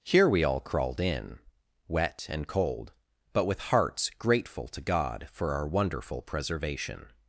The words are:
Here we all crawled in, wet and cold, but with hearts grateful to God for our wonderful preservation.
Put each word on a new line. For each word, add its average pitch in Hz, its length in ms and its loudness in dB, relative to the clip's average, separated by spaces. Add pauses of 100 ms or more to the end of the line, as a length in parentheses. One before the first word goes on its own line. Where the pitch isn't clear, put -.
Here 190 240 6
we 92 160 6
all 67 160 2
crawled 65 400 -2
in, 60 380 -2 (500)
wet 82 400 -2
and 76 220 -4
cold, 65 460 -2 (400)
but 101 100 2
with 95 160 0
hearts - 520 0
grateful 113 580 0
to - 100 -10
God 71 500 -2
for 80 220 -2
our 73 160 -2
wonderful 76 540 -2
preservation. 73 880 -6 (180)